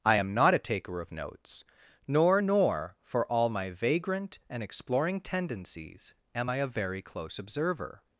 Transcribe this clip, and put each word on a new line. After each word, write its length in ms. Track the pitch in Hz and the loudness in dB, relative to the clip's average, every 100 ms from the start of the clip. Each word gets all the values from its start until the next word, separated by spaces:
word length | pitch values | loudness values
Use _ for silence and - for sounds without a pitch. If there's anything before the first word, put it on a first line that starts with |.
I 120 | 110 | 6
am 200 | 107 98 | 4 4
not 220 | 104 156 | 4 4
a 40 | 180 | 4
taker 420 | - 101 - 90 | 0 -4 -2 -8
of 100 | 85 | -6
notes, 540 | 78 73 - - - - _ - _ - | -8 -8 -10 -16 -16 -16 _ -20 _ 0
nor 340 | 147 170 196 | 4 6 4
nor, 560 | 196 202 156 80 80 _ | 4 4 4 2 -6 _
for 240 | _ 123 - | _ -2 2
all 240 | 117 117 | 2 2
my 220 | 104 95 | 2 -4
vagrant 680 | 92 120 165 180 190 196 - _ | 0 2 2 0 -4 -6 -12 _
and 140 | 123 | -8
exploring 600 | 104 - - 127 165 190 | -4 -6 0 0 0 -2
tendencies, 920 | - 185 175 107 90 - 80 - - _ _ 120 | -4 -4 -2 -6 -8 -10 -12 -10 -12 _ _ -4
am 160 | 123 | -2
I 80 | 131 | -2
a 100 | 139 | -2
very 340 | 120 95 95 | -2 -2 -4
close 380 | - 92 82 - | -8 -10 -6 -8
observer. 600 | 101 143 165 160 87 - _ | -6 -2 -2 -2 -6 -10 _